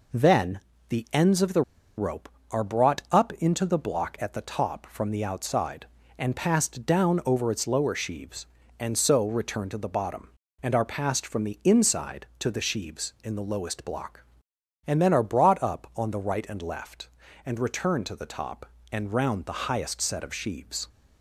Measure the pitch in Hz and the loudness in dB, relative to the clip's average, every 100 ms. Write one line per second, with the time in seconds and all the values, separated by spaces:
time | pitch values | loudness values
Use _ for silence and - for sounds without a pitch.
0 | _ 120 147 160 90 92 _ _ _ 117 | _ 4 6 6 2 -6 _ _ _ -6
1 | - 143 175 185 190 185 139 _ _ - | 0 4 6 6 4 2 0 _ _ -4
2 | 95 - - _ _ 113 101 113 131 143 | -4 -4 -12 _ _ -4 0 4 4 4
3 | - 185 226 - 165 170 185 170 - 85 | 2 4 4 0 0 2 0 0 0 -4
4 | 85 - 107 - - - 110 76 - - | -4 -4 -6 -6 -6 -2 -2 -2 -14 -4
5 | 104 107 104 95 - 127 78 73 - _ | -2 -2 -4 -6 -2 -2 -2 -8 -18 _
6 | _ - 127 127 175 160 - 127 117 175 | _ -6 -4 -2 2 2 0 -4 0 4
7 | 180 175 - 127 120 104 - 131 143 95 | 4 2 2 2 2 -2 0 0 0 -4
8 | - 80 - - - _ _ - 117 113 | -6 -8 -12 -16 -18 _ _ -8 -4 0
9 | - 135 104 113 104 110 98 110 104 101 | 4 4 4 -2 -4 -6 -6 -6 -4 -2
10 | 95 - - _ _ _ 123 120 120 - | -4 -8 -16 _ _ _ 0 0 0 -2
11 | 143 131 - 113 107 104 180 226 214 - | -2 -2 -4 -4 -4 2 6 6 6 0
12 | - - - _ 127 107 - 110 82 76 | -6 -12 -18 _ -4 -2 -4 -4 -8 -10
13 | - _ 113 104 101 104 87 - - 76 | -12 _ -8 -6 -4 -4 -4 -8 -8 -8
14 | - - _ _ _ _ _ _ - 147 | -10 -16 _ _ _ _ _ _ -2 2
15 | 180 147 107 120 175 190 113 87 - - | 6 4 4 6 6 6 0 -4 -10 -6
16 | 110 104 98 98 107 92 85 80 - - | -4 -2 -2 -4 -4 -8 -6 -8 -10 -18
17 | - _ - - - 117 123 - 185 160 | -20 _ -20 -14 -8 -2 -2 0 0 0
18 | 95 101 76 - 67 - - - - 110 | -4 -10 -10 -6 -8 -8 -18 -20 -10 -6
19 | 104 113 135 101 82 - - 123 80 - | -2 0 0 -2 -6 -8 -4 -4 -4 -6
20 | - 87 73 - 110 82 - - - _ | -4 -4 -8 -8 -8 -8 -10 -12 -12 _
21 | _ _ | _ _